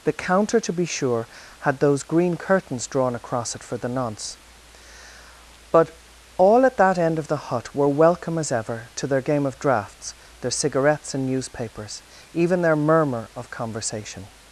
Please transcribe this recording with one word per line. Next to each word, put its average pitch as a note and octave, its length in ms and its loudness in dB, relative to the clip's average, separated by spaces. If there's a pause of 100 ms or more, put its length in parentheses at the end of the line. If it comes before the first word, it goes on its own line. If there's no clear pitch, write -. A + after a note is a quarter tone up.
The D3+ 100 -2
counter, G#3 460 0
to G#3 140 -4
be E3+ 120 0
sure, A#2+ 420 -2 (320)
had C#3 200 -2
those C#3+ 240 2
green E3+ 320 0
curtains D#3 520 -2
drawn B2+ 280 0
across A#2 400 -6
it - 80 -14
for - 140 -8
the A#2+ 120 -6
nonce. A#2+ 500 -6 (1300)
But E3 260 4 (400)
all A3 280 6
at B3+ 120 0
that F#3+ 220 4
end E3 180 2
of D3 100 -6
the D3+ 80 0
hut - 380 -6
were C#3+ 160 2
welcome E3 480 2
as D3+ 140 -4
ever A#2 440 -6
to D3 120 -6
their C3+ 140 0
game D3 240 0
of C3 120 -4
draughts, - 560 -2 (280)
their B2 100 -4
cigarettes D3 640 0
and C3+ 100 -2
newspapers, B2 800 -8 (280)
even E3+ 300 2
their D#3+ 140 4
murmur D3 600 2
of B2 140 -12
conversation. A2 800 -8 (240)